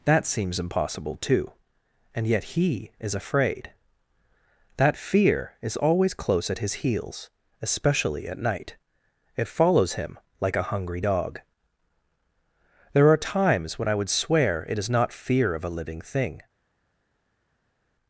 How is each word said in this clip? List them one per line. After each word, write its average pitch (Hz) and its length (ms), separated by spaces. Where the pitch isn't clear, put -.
That 147 200
seems 92 340
impossible, 80 580
too. - 340
And 113 140
yet 113 160
he 170 440
is 104 160
afraid. - 560
That 143 200
fear 131 640
is 113 160
always 175 360
close - 360
at 98 100
his 104 220
heels, - 480
especially - 640
at 90 100
night. - 400
It 113 100
follows 165 460
him - 240
like 95 160
a 90 80
hungry 90 380
dog. 92 420
There 143 160
are 156 80
times 151 600
when 110 120
I 107 60
would 101 140
swear 113 600
it 107 100
is 104 100
not 120 240
fear 123 420
of 82 100
a 90 40
living 80 320
thing. 117 420